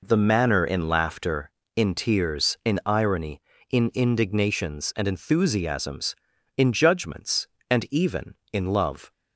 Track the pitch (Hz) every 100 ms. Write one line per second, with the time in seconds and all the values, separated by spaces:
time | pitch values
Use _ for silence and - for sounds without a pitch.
0 | - 110 104 110 123 98 85 90 80 82
1 | 80 - 87 76 76 _ _ - 104 87
2 | - 104 85 73 - - 113 98 - 107
3 | 107 90 78 71 _ _ _ 127 117 -
4 | 123 113 101 104 104 - 82 76 - -
5 | 101 95 - 160 185 104 82 69 73 69
6 | - - _ _ _ - 131 113 156 180
7 | 85 - - - - _ _ 123 113 143
8 | 175 90 - - _ 101 92 101 82 67
9 | - _ _